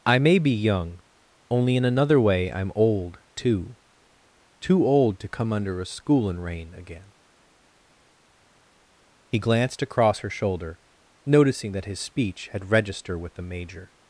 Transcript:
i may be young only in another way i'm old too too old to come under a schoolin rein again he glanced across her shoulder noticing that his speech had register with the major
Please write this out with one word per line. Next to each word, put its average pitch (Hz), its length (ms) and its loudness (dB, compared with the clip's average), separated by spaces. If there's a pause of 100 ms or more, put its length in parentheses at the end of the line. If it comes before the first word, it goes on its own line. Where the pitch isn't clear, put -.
i 123 140 4
may 165 200 6
be 151 120 2
young 98 480 0 (500)
only 123 260 2
in 127 100 0
another 139 340 4
way 92 320 2
i'm 95 240 -6
old 101 440 0 (160)
too 113 420 -2 (800)
too 180 260 2
old 127 340 2
to - 80 -14
come 113 260 -4
under 98 260 -4
a 92 60 -6
schoolin 104 540 -2
rein 85 340 -10
again 90 400 -18 (2250)
he 113 120 -2
glanced 113 440 0
across 113 380 2
her 104 100 -8
shoulder 87 520 -6 (460)
noticing 139 460 4
that 95 140 -6
his 98 140 -10
speech - 480 -6
had 95 220 -10
register 98 480 0
with 85 160 -10
the - 80 -12
major 90 540 -12 (140)